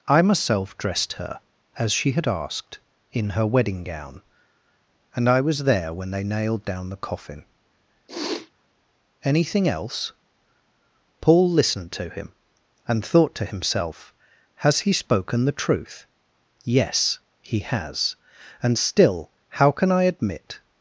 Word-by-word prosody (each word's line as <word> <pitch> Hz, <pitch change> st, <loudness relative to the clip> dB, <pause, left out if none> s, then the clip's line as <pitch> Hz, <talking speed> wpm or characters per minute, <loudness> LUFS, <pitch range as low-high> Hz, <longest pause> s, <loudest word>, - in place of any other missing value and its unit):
I 150 Hz, +5 st, +7 dB
myself 110 Hz, -, +1 dB
dressed -, -, -1 dB
her, -, -, -10 dB, 0.4 s
as 115 Hz, -2 st, -1 dB
she 140 Hz, -, +2 dB
had 170 Hz, 0 st, -1 dB
asked, 95 Hz, -9 st, -4 dB, 0.3 s
in 105 Hz, -4 st, -2 dB
her 110 Hz, +1 st, 0 dB
wedding 105 Hz, -6 st, +1 dB
gown; 80 Hz, -5 st, -11 dB, 0.9 s
and 120 Hz, 0 st, +2 dB
I 130 Hz, +1 st, +6 dB
was 145 Hz, 0 st, 0 dB
there 95 Hz, -12 st, +1 dB
when 95 Hz, +2 st, -8 dB
they 100 Hz, +1 st, -4 dB
nailed 110 Hz, +1 st, -2 dB
down 90 Hz, -2 st, -6 dB
the 95 Hz, -, -10 dB
coffin. -, -, -10 dB, 1.8 s
Anything 165 Hz, +6 st, +2 dB
else?" -, -, -4 dB, 1.1 s
Paul 175 Hz, +3 st, +6 dB
listened 100 Hz, -, +2 dB
to -, -, -6 dB
him -, -, -11 dB, 0.5 s
and 115 Hz, -3 st, 0 dB
thought 165 Hz, +4 st, +4 dB
to 110 Hz, -, -4 dB
himself: 95 Hz, -3 st, -4 dB, 0.4 s
"Has 145 Hz, 0 st, +3 dB
he 200 Hz, -, +1 dB
spoken 120 Hz, -, +1 dB
the 145 Hz, -, -1 dB
truth? -, -, -2 dB, 0.6 s
Yes, -, -, +2 dB, 0.2 s
he -, -, -3 dB
has; -, -, -2 dB, 0.5 s
and 120 Hz, -1 st, +2 dB
still -, -, +4 dB, 0.2 s
how 140 Hz, +1 st, +5 dB
can 190 Hz, +6 st, +1 dB
I 185 Hz, 0 st, +4 dB
admit 115 Hz, -, -2 dB
120 Hz, 135 wpm, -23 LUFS, 100-150 Hz, 1.8 s, I